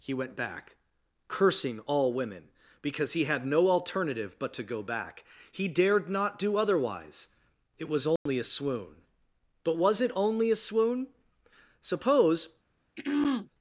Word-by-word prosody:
He 135 - -6
went 130 0 -6
back, - - -8 0.5
cursing 140 - +3
all 140 +1 +1
women, 110 -10 -6 0.4
because 145 0 -1
he 165 -2 +1
had 140 -3 -1
no 160 +7 +4
alternative 175 - -1
but - - -5
to - - -3
go - - -7
back. - - -7 0.3
He 195 +1 -3
dared 185 +3 +3
not 200 +1 -2
do 205 +1 0
otherwise... 125 - -1 0.5
It 160 0 -10
was 150 -2 0
only 155 -4 0
a 120 - -2
swoon. 125 -9 +1 0.7
But 165 -1 0
was 195 +7 +4
it 250 -1 +1
only 220 +3 +1
a - - +4
swoon? 225 +4 +2 0.7
Suppose 165 - +3
165 Hz, 140 wpm, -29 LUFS, 135-200 Hz, 0.7 s, no